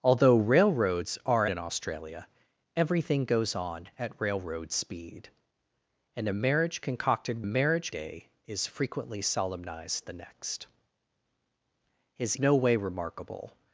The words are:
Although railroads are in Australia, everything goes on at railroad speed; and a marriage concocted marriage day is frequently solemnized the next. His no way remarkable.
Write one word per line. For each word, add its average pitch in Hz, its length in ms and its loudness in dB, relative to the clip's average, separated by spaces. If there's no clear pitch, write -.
Although 127 340 8
railroads 110 880 4
are 113 240 4
in 92 80 -2
Australia, 82 680 -8
everything 156 500 0
goes 113 300 0
on 87 420 -6
at 120 220 -8
railroad 90 540 -4
speed; 82 560 -8
and 110 100 -2
a 98 60 0
marriage 139 480 0
concocted 120 640 -2
marriage 143 480 0
day 80 380 -10
is 104 200 -6
frequently 123 540 -6
solemnized 87 840 -6
the 87 80 -10
next. - 540 -12
His 117 260 -4
no 139 160 6
way 123 220 4
remarkable. 90 760 -6